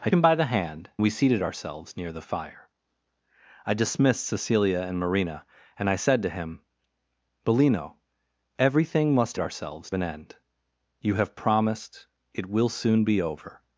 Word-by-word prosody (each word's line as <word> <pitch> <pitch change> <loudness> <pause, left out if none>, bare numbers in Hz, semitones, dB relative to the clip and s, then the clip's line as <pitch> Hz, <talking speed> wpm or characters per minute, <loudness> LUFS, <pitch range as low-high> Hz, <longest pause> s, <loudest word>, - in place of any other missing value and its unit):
I - - +1
him 180 - +6
by 165 -1 +7
the 165 -1 +2
hand, 85 - -3
we 105 - +5
seated 120 0 +2
ourselves - - -7
near 85 -2 -7
the 80 - -10
fire. - - -8 1.0
I 105 - +1
dismissed 115 +4 +2
Cecilia 100 -5 +1
and 90 0 -4
Marina, 90 -3 -1 0.4
and 100 -1 0
I 95 - +3
said 130 +5 +2
to - - 0
him, 85 -2 -8 0.8
"Bellino, 135 +5 +3 0.6
everything 150 +2 +3
must 120 -1 +1
ourselves - - -6
an 95 - 0
end; 75 -3 -8 0.6
you 105 - 0
have 105 -2 -1
promised: 110 0 -1 0.3
it 95 - -6
will 115 +3 +2
soon 110 -1 +2
be 105 -3 +3
over. 80 -3 -8
105 Hz, 150 wpm, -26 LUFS, 90-120 Hz, 1.0 s, by